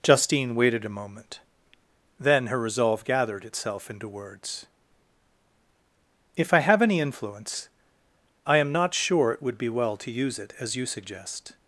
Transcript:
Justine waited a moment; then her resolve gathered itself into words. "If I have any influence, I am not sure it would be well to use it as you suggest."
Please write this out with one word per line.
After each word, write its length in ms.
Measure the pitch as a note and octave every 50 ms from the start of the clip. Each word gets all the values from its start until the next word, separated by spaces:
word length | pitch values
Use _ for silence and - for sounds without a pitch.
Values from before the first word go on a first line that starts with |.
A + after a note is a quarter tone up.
| -
Justine 520 | - C#3 C3 - - D#3 C#3+ C3 B2 A#2
waited 280 | A#2 B2 B2 A#2 A#2 G#2+
a 60 | G#2+
moment; 520 | G2+ G2+ G2+ G2+ G2+ G#2+ - _ - - _ _ _ _ _ _ _ _ _ _ _ _ _ _ _ _
then 280 | B2+ C#3 D3 C3+ B2
her 120 | A2 B2+ B2+
resolve 460 | A2+ A2+ G#2 B2+ A#2+ A2+ A2 G#2+ -
gathered 400 | - B2+ C3 B2 A2 G#2 G2 A2+
itself 440 | A2+ - - - A2 G2+ G2 - -
into 180 | A2 G2+ A2
words. 580 | G#2+ G2+ G2+ G2+ G2 G2+ G2 - - - - - _ _ _ _ _ _ _ _ _ _ _ _ _ _ _ _ _ _ _ _ _ _ _ _ _ _ _ _ _ _ _ _ _ _
"If 180 | - E3+ - F3+
I 60 | D#3+
have 220 | C#3 E3+ G#3+ G#3
any 180 | A#3 A3 G3 E3
influence, 720 | D3 C#3+ C3 - - G2+ G2+ G#2 G#2+ - - - - _ _ _ _ _ _ _ _ _ _ _ _ _ _ _ _
I 120 | D3 D3
am 160 | D3+ D3 C#3+
not 220 | C#3+ E3+ F3 F3+ -
sure 380 | - - - F#3 E3 C3 A#2
it 100 | A#2 -
would 160 | C#3+ B2+ A#2
be 120 | - B2 A#2
well 280 | A2+ B2 A#2+ A2 G#2
to 140 | G2+ - A#2+
use 280 | A2+ B2 C3+ C3+ A#2+ A2
it 140 | G2+ - - -
as 160 | B2+ A2+ G#2+
you 100 | B2+ B2+
suggest." 680 | B2 - A2 F#2+ F#2+ G2 F#2+ F#2+ - - - _ - - _ _